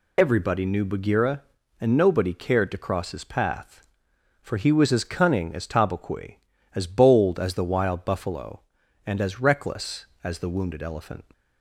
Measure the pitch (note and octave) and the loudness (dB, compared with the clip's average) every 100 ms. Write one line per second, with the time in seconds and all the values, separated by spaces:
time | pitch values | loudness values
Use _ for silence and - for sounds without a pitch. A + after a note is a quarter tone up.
0 | _ - E3+ A2+ F#2 F#2 F#2 G2+ G2 G2+ | _ 0 2 2 0 -2 -2 -2 -2 -2
1 | G2+ G#2 B2 C#3+ _ _ _ _ A#2 B2+ | 0 0 0 -4 _ _ _ _ 0 4
2 | F#3+ C#3+ F2+ F2 - B2 G2 - - F#2 | 4 4 0 -4 0 0 0 -6 -4 -4
3 | F2 - - - G2 - - - _ _ | -4 -14 -6 -2 -2 -4 -12 -20 _ _
4 | _ _ _ _ - A2 D3 D3+ D3 A#2+ | _ _ _ _ -8 0 2 4 4 2
5 | - - F3+ A#2 E2 D#2 - A#2+ G#2 F2+ | -2 0 2 2 -2 -8 -2 0 0 -2
6 | - - G1+ - _ _ _ G2 F2 G2+ | -8 -10 -10 -20 _ _ _ -8 -4 6
7 | C3 A#2+ G2 F2 F#2 F#2 F2+ F#2 F#2+ F2 | 8 8 4 0 -4 -4 -2 0 0 -2
8 | - F#2+ - D#2 A1 - _ _ _ _ | -4 -4 -4 -8 -12 -16 _ _ _ _
9 | - G2+ G2 G2+ C3+ C#3+ - - - - | -8 -4 -4 0 0 0 -4 -8 -10 -12
10 | - _ F2+ E2+ F2+ F2+ F#2 F2+ E2 D#2+ | -18 _ -8 -6 -4 -4 -6 -6 -8 -10
11 | - - - _ _ _ | -12 -16 -16 _ _ _